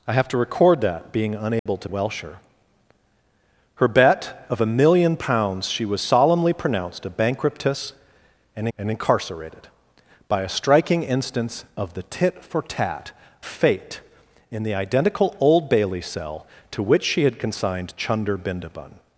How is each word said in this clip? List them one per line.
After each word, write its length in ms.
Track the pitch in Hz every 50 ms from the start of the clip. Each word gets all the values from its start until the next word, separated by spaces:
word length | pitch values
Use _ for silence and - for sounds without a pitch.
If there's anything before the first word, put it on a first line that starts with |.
| _
I 60 | - 113
have 140 | 131 127 -
to 80 | -
record 440 | 123 120 - - - 170 180 175 139
that, 300 | 110 95 85 82 - -
being 240 | - 110 110 107 107
unable 420 | 104 107 110 113 113 _ - 101
to 120 | 92 -
welsher 540 | - 92 98 98 107 - - - 78 76 92 _ _ _ _ _ _ _ _ _ _ _ _ _ _ _ _ _ _ _ _ _ _ _ _ _ _ _
her 100 | - 127
bet 580 | 120 104 127 127 143 190 - - - - - - -
of 100 | 123 101
a 80 | 113
million 480 | 110 113 123 143 160 175 180 175 170 165
pounds, 520 | - - - 127 113 107 98 95 95 92
she 160 | - - - 117
was 160 | 101 101 98
solemnly 540 | - - 131 123 135 160 175 170 170 170 170
pronounced 520 | - - - 117 95 90 87 - - -
a 40 | 95
bankruptess 840 | 87 - 110 117 127 - - 143 - - - 135 139 - - - - _ _ _ _ _ _ _ _ _ _ _ _
and 120 | 107 107 117 -
and 120 | - 101 107
incarcerated 760 | 110 110 - - 123 101 - - 92 82 78 80 - - - - _ _ _ _ _ _ _ _ - _ _
(by 140 | _ 104 95
a 80 | 95 92
striking 540 | - - - 139 139 156 160 - 175 170 156
instance 600 | - 127 135 131 - - 123 117 113 - - - _ _
of 160 | 107 104 87 -
the 80 | 92
tit 400 | 90 _ - - 175 180 - -
for 200 | - - - 160
tat 500 | - - - - 113 90 80 71 - - - _ - _ _ _ -
Fate) 560 | - - - - 147 101 92 - - - - - _ _ _ _ _ _ _ _ _
in 120 | 120 110
the 120 | 110 110 101
identical 640 | 95 98 95 - 131 160 202 202 - 202 185 - -
Old 300 | 135 147 160 170 156 139
Bailey 320 | 123 110 104 95 95 87
cell 460 | 80 - - 92 80 76 76 78 - _ - - _ _
to 120 | - -
which 220 | 101 101 143 180 -
she 200 | - - 185 147
had 140 | 135 117 -
consigned 560 | - 110 - - - 98 92 92 90 87 -
Chunder 440 | - - - 113 110 107 104 101 92
Bindabun! 600 | 92 98 92 90 82 82 _ 78 71 71 - - _ _ _